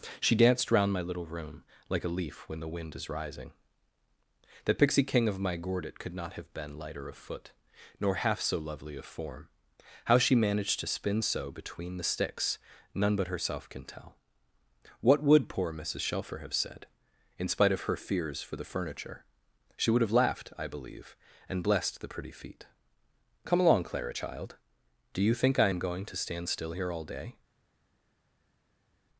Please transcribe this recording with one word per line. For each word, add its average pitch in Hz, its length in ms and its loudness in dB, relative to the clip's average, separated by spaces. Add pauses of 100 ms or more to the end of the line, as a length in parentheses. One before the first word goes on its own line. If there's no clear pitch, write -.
(180)
She - 160 4
danced 120 360 6
round 101 220 6
my 95 80 0
little 87 240 -4
room, 80 380 -8 (260)
like 87 140 0
a 85 100 0
leaf 87 340 -4
when 80 120 -4
the 80 100 -4
wind 80 260 -6
is - 140 -8
rising. 76 420 -6 (1120)
The 107 100 4
Pixie - 280 4
king 120 240 2
of 98 120 0
my 92 180 0
gordit 87 420 -4
could - 140 -8
not 85 200 -6
have - 200 -12
been 73 240 -8
lighter 73 320 -8
of 69 80 -12
foot, - 340 -10 (480)
nor 98 160 2
half 107 240 0
so - 180 -2
lovely 76 380 -6
of 67 100 -8
form. 76 440 -8 (560)
How 120 120 6
she 127 180 4
managed 104 440 2
to - 80 -6
spin 104 340 0
so 69 320 -2
between 90 460 -8
the 90 120 -2
"sticks," - 480 -2 (360)
none 104 220 4
but 95 120 0
herself 82 400 -4
can - 160 -10
tell. - 320 -14 (840)
What 135 200 8
would 147 280 8
poor 87 220 -2
Missus - 300 -6
Shelfer - 380 -4
have 71 140 -8
said? - 320 -6 (520)
In 92 100 -2
spite 101 240 4
of 95 100 0
her 92 140 0
fears 80 460 -4
for - 140 -8
the 78 100 -6
furniture, - 580 -6 (520)
she - 140 2
would 120 120 4
have 104 100 2
laughed, 120 460 2
I 78 100 -4
believe, 60 480 -10 (320)
and 92 160 -2
blessed 98 360 0
the - 80 -8
pretty 71 240 -8
feet. - 340 -14 (800)
"Come 180 160 2
along, 135 240 6
Clara 62 300 -4
child. - 440 -8 (580)
Do 95 80 0
you 110 120 4
think 131 240 2
I 107 120 6
am 92 120 0
going 90 260 -2
to 92 120 -10
stand 87 320 -6
still 82 240 -4
here 90 180 -2
all 82 140 -4
day?" 78 320 -8 (1800)